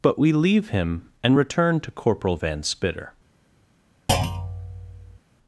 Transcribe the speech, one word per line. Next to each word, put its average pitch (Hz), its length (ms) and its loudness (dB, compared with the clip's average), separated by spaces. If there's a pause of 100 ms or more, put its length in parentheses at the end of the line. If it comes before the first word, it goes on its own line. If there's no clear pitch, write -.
But - 160 4
we 156 160 4
leave 190 380 2
him 85 400 -2 (120)
and 131 140 4
return 165 460 2
to - 100 -12
Corporal 95 460 0
Van 78 280 -4
Spitter. - 520 -6 (2250)